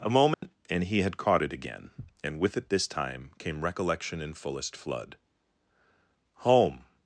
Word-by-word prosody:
A 105 - 0
moment, 150 +9 +5 0.2
and 90 0 0
he 100 +1 +2
had 95 -2 -1
caught - - +4
it - - -3
again; - - -10 0.3
and 75 +2 -5
with 100 +5 +1
it 125 - -4
this 95 -1 +3
time 65 -4 -6
came 75 -1 -6
recollection 85 -1 -2
in 75 0 -7
fullest 70 -4 -6
flood. - - -7 1.2
Home! 120 - +5
90 Hz, 160 wpm, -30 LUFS, 75-105 Hz, 1.2 s, moment